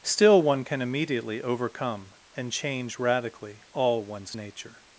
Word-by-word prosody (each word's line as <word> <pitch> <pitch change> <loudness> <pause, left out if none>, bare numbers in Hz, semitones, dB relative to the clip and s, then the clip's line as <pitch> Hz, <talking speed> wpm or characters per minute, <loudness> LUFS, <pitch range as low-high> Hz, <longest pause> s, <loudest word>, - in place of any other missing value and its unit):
Still 210 -3 +7
one 140 -4 +2
can 135 +1 -4
immediately 125 -4 -3
overcome 120 -4 -5 0.2
and 125 -2 -7
change 130 -3 -4
radically 115 -4 -3
all 120 -5 +1
one's 100 0 -11
nature. 105 -3 -13
120 Hz, 130 wpm, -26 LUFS, 110-135 Hz, 0.2 s, Still